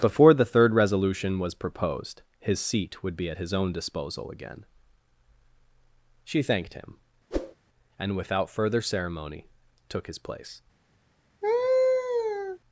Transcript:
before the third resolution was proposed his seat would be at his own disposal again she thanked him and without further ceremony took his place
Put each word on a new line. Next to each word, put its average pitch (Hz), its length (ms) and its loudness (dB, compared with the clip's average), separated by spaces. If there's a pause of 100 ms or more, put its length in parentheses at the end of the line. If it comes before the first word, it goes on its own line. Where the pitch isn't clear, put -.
before 147 320 8
the 131 120 4
third 117 280 6
resolution 95 640 2
was 90 160 -4
proposed - 680 -6 (160)
his 98 200 -2
seat - 440 -4
would 90 120 -6
be 87 140 -6
at 80 80 -8
his 87 180 -6
own 95 200 0
disposal - 580 -8
again - 340 -14 (1600)
she - 180 -2
thanked 104 320 -2
him - 220 -16 (1040)
and 95 180 -2
without 95 320 -2
further 107 320 0
ceremony 82 680 -6 (400)
took - 180 -8
his - 120 -12
place - 440 -14 (2000)